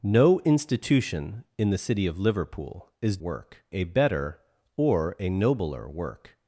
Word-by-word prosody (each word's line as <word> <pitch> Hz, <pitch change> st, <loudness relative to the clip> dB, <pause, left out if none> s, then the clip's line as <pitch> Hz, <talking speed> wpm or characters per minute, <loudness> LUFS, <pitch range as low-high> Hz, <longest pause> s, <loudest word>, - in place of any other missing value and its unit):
No 130 Hz, -, +7 dB
institution 130 Hz, -, +1 dB, 0.2 s
in 105 Hz, -2 st, +2 dB
the 100 Hz, -, +1 dB
city 100 Hz, -1 st, -1 dB
of 85 Hz, -1 st, -5 dB
Liverpool 100 Hz, -5 st, -3 dB
is 105 Hz, -3 st, 0 dB
work 85 Hz, -1 st, -10 dB
a 95 Hz, -1 st, -1 dB
better 85 Hz, -, 0 dB, 0.4 s
or 95 Hz, -, +1 dB
a 90 Hz, -, -3 dB
nobler 95 Hz, -, 0 dB
work. -, -, -10 dB
100 Hz, 140 wpm, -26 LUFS, 90-130 Hz, 0.4 s, No